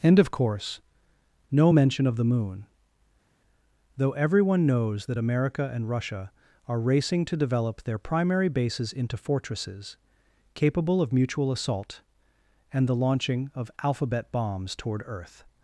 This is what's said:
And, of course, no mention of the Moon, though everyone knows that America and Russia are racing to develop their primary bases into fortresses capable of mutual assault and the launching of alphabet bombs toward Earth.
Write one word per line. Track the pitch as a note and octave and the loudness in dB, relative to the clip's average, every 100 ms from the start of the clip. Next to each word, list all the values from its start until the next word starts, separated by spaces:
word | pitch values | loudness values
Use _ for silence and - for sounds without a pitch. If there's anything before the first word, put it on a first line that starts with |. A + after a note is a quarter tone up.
And, | D#3+ F#3+ | 8 8
of | E3+ | 6
course, | - A#2+ G#2 - - _ _ _ _ _ _ _ | 2 -2 -2 -10 -14 _ _ _ _ _ _ _
no | C3+ E3 | 4 6
mention | D#3 C3+ - C3+ | 8 6 4 0
of | A2+ | 2
the | |
Moon, | A#2 A#2+ G2+ F#2+ G#2 _ _ _ _ _ _ _ _ _ _ _ _ - | 2 2 -2 -8 -16 _ _ _ _ _ _ _ _ _ _ _ _ -2
though | C3+ | -2
everyone | C#3 D3+ G3 G3 F#3 | 0 2 4 4 4
knows | D#3 B2 A2+ G#2 | 4 4 0 -2
that | - A#2+ | -4 -2
America | A2+ B2 C3+ - C#3 | 0 0 0 -2 -4
and | A#2+ A2+ | -4 -4
Russia | A#2+ - G2+ F#2+ _ _ _ - | -4 -6 -10 -12 _ _ _ -6
are | A#2+ | -2
racing | A#2 C#3 - F3 E3+ | 2 2 2 -2 -2
to | E3 | -2
develop | C#3 A#2+ A2+ A2 | 0 0 -2 -4
their | - A2 | -6 -6
primary | - D#3+ F3 F#3 F#3 | -2 -2 0 0 0
bases | C3 A#2+ - A2+ | 0 -2 -4 -6
into | C3+ A#2+ A#2 | -4 -6 -6
fortresses | - C#3 - A2 - F#2+ G#2 - _ _ _ _ _ | -4 -4 -4 -10 -10 -14 -18 -20 _ _ _ _ _
capable | - D3+ F3 E3 F#3 | -2 0 0 0 0
of | C3+ | 2
mutual | B2+ B2+ - C3+ | 2 0 -2 -4
assault | B2+ - G2 G#2 - _ _ _ _ _ _ _ | -2 -4 -6 -8 -18 _ _ _ _ _ _ _
and | C3+ B2+ | -2 0
the | A#2+ | 2
launching | B2+ C3 - B2 C3+ - | 0 0 -2 -4 -4 -8
of | A2+ - | -10 -6
alphabet | C#3+ C3+ C3 A#2+ - | -4 -2 -2 -4 -4
bombs | B2 A2 F#2+ F#2 - | -4 -2 -4 -8 -8
toward | A#2 G#2+ A2+ | -6 -6 -8
Earth. | G2+ F2 - - _ | -12 -12 -20 -20 _